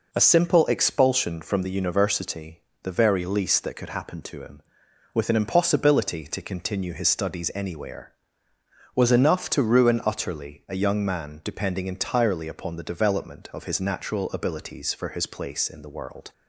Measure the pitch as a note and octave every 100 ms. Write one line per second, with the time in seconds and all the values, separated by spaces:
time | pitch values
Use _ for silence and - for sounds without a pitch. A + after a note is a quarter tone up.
0 | _ - - E3 F3 F3 - A#2 - -
1 | C3 B2+ F2+ E2 - G2 F#2 F#2+ F#2 F#2
2 | G#2 - - E2 D#2 E2 _ _ F#2+ F2+
3 | A2+ F#2+ F2+ G2+ F2+ - - - - F#2+
4 | - E2 - D2 C2+ D2 _ _ _ _
5 | _ A#2 A2 A2+ G#2 E3 - D3 D3 C#3+
6 | - E2 D2 - - F2+ - G2+ F2+ D#2+
7 | F2 - F#2+ F2 E2+ G2 G2 D#2 C2+ C2
8 | - _ _ _ _ _ _ _ - -
9 | A#2+ B2 C#3 F3+ - - A2 B2 A#2+ A#2
10 | A2 - - D#2 C#2+ D2+ - F#2+ G2+ G#2
11 | G2+ F2+ D2+ D2+ G#2 - G2+ F#2 F#2 F#2
12 | - B2 A2+ E2+ D#2+ - F2 E2 D#2+ E2+
13 | G#2+ G2 - D2 - E2 F2+ E2 F#2+ F#2+
14 | - G#2 F#2+ - F#2+ D#2+ - D2+ D2 -
15 | F2 F2 - - D#2 D2 - D#2 D2 D2
16 | C2 - - _